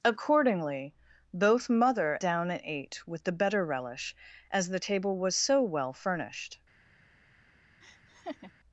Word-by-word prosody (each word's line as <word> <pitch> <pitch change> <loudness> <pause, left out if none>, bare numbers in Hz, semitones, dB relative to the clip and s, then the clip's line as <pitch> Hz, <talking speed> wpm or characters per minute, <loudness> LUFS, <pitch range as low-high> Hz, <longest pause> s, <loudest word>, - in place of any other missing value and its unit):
Accordingly, 200 - +2 0.4
both 215 +8 +3
mother 240 - +3
down 175 -1 0
and - - -5
ate 145 -3 -8
with 165 -2 -10
the 185 - -1
better 195 +1 +1
relish 125 -4 -6 0.3
as 195 -2 0
the 185 0 -3
table 195 +1 -1
was 185 0 -1
so 275 +6 +5
well 145 - -2
furnished. 180 0 -6
185 Hz, 115 wpm, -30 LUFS, 155-210 Hz, 0.4 s, so